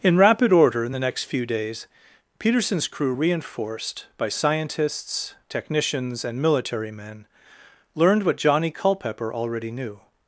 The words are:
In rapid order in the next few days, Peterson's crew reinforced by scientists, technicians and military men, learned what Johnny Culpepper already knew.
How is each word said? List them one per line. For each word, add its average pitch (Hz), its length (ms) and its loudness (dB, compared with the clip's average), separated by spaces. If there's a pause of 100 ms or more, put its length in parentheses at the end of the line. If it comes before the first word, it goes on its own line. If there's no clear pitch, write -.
In 180 140 4
rapid 220 340 6
order 127 320 6
in 123 100 -4
the 131 80 -6
next 131 240 -2
few 127 200 -2
days, 110 420 -4 (520)
Peterson's 220 500 0
crew 135 240 -2
reinforced 127 960 -4 (100)
by 110 120 -2
scientists, - 1040 -4 (140)
technicians 127 760 -4
and 120 160 -6
military 123 520 0
men, 107 340 -16 (720)
learned 196 260 4
what 160 140 2
Johnny 156 340 2
Culpepper 160 640 -2
already 117 380 -4
knew. 117 260 -8 (300)